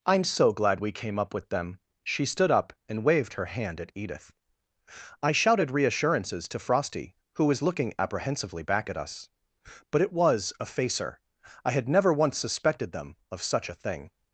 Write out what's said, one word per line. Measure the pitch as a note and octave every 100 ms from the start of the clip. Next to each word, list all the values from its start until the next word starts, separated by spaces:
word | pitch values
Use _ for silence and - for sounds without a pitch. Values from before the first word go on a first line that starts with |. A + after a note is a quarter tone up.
I'm | - F#3+
so | F3+ - B2+
glad | G#2 G#2 F#2+
we | G#2
came | - A2+ G2+
up | G2+
with | G2+ -
them." | F#2 F2 G2 _ _
She | - -
stood | C#3 - F#3
up | A2+ - - -
and | A2
waved | A#2 E3 A#2
her | -
hand | F2+ G2+ F2+ E2
at | E2+
Edith. | - G2+ C#2+ - _ _ _ _ _ _ - - -
I | D3+
shouted | D3+ A3 A3+ D3
reassurances | C#3+ C3+ - D3+ D3 F#2+ F2+ -
to | A#2
Frosty, | - B2+ D3 - B1+ _ _
who | -
was | D3+ C3
looking | D3+ F3 A#2+ -
apprehensively | F#2+ F#2 - - G2 E2+
back | D#2+ G2+ G#2
at | D#2+
us. | C#2+ - - _ _ _ - - _
But | D3+
it | F#3
was | E3+ E3+ A#2 - -
a |
facer. | A2 - B2+ - D2+ - _ _ - - B2+
I |
had | C3 A#2+
never | F3 F#3+
once | D3 D3+ -
suspected | A2+ - D#3+ - G#2
them | E2 C#2+ - _
of | F2+
such | - B2 -
a |
thing. | E2+ A2 D#2+ - _ _